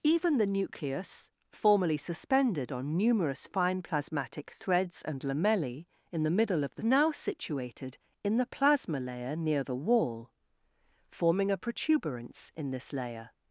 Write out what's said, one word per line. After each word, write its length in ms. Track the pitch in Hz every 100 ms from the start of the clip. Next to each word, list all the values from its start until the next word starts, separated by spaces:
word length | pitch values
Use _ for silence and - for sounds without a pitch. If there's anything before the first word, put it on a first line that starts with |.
Even 340 | 294 330 349 277
the 100 | 202
nucleus, 800 | 196 196 - 143 139 - - - _ _
formerly 460 | - 214 208 175 151
suspended 720 | - 165 - 269 262 160 123
on 240 | 127 139 165
numerous 500 | 226 226 156 131 -
fine 360 | 190 180 185
plasmatic 680 | 180 151 - 156 127 - -
threads 520 | - - 180 190 -
and 180 | - 139
lamellae 680 | 135 139 202 214 135 127 170 _ _
in 140 | 165
the 60 | 156
middle 340 | 180 220 170
of 120 | 139 -
the 60 |
now 300 | 220 269 311
situated 840 | - - - - 143 127 - 131 - _ _
in 140 | 202 226
the 80 | 247
plasma 520 | - 277 294 - 143
layer 380 | 127 123 123 160
near 260 | 160 147
the 140 | 135 127
wall, 560 | 165 240 143 113 117 _ _ _ _ _ _ _ _
forming 440 | - 170 185 196
a 60 | 190
protuberance 920 | 233 - - 311 165 123 117 - - -
in 160 | 143
this 200 | 131 -
layer. 400 | 139 123 117 113 _ _